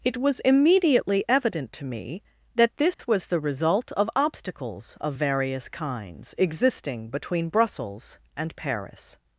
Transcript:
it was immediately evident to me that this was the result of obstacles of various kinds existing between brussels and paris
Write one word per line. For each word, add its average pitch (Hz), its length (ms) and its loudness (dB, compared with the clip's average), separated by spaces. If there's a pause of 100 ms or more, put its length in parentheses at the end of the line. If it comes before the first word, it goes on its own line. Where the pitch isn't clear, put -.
it 247 140 0
was 262 240 0
immediately 277 880 4
evident 220 440 0
to - 120 -10
me 123 380 -6 (320)
that 233 220 4
this 330 300 0
was 208 200 2
the 170 120 0
result 156 540 0
of 202 220 2
obstacles 131 840 -4
of 147 140 -2
various 135 560 0
kinds 113 720 -8
existing 151 720 0
between 165 380 -2
brussels 143 680 -2 (180)
and 156 200 -6
paris - 600 -6 (220)